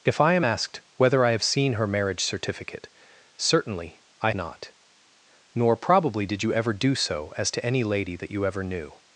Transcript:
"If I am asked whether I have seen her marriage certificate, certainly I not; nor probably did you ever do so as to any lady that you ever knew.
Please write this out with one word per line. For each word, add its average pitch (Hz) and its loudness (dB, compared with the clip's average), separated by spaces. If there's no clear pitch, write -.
"If - 0
I 156 6
am 180 2
asked - -2
whether 127 4
I 120 4
have 110 0
seen 139 0
her 110 0
marriage 101 -2
certificate, - -6
certainly 95 -2
I 110 2
not; 87 -8
nor 117 4
probably 135 2
did 101 -4
you 110 0
ever 113 0
do 131 2
so 78 -6
as 104 -2
to 120 -4
any 123 0
lady 101 -2
that - -10
you 101 -2
ever 95 -2
knew. 90 -8